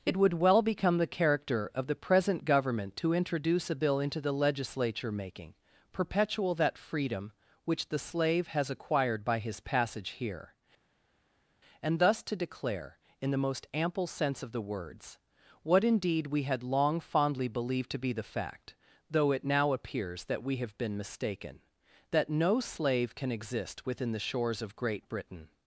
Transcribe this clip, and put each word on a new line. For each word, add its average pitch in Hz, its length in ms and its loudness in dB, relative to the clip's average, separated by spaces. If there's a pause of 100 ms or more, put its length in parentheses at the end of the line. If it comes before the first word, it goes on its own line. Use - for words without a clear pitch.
It 285 140 2
would 190 160 6
well 185 300 6
become 196 340 2
the 170 100 2
character 143 680 2
of 131 100 -2
the 143 100 -2
present 185 480 2
Government 131 520 2
to 165 180 0
introduce 170 560 0
a 165 60 0
Bill 139 240 2
into 143 200 -2
the 143 120 -2
Legislature 131 800 0
making 92 420 -8 (380)
perpetual 190 640 0
that 156 220 2
freedom 113 560 -4 (320)
which - 240 -2
the 151 100 -2
slave 165 480 0
has 139 240 -2
acquired 127 520 0
by 117 140 0
his 110 220 -6
passage 117 520 -2
here, - 440 -8 (1300)
and 160 160 0
thus 185 240 4
to 208 140 -4
declare, 107 600 -6 (220)
in 135 100 0
the 135 120 0
most 135 300 -4
ample 170 340 -2
sense 139 380 -4
of 117 80 -12
the 117 80 -2
words, 101 580 -8 (460)
(what 185 180 4
indeed 175 460 2
we 143 140 0
had 131 200 -2
long 143 380 2
fondly 147 480 0
believed 127 420 -2
to 127 80 -4
be 123 140 -2
the 104 100 -4
fact, - 540 -8 (340)
though 147 220 2
it 131 100 -2
now 143 300 2
appears 95 500 -4
that - 220 -4
we 135 100 -2
have 120 240 -6
been 107 180 -2
mistaken,) 101 640 -6 (520)
THAT 156 180 2
NO 165 320 2
SLAVE 127 560 -2
CAN 131 160 -4
EXIST 107 520 -6
WITHIN 123 280 -2
THE 110 80 -2
SHORES 120 420 -2
OF 101 140 -10
GREAT 110 320 -4
BRITAIN. 90 400 -8 (220)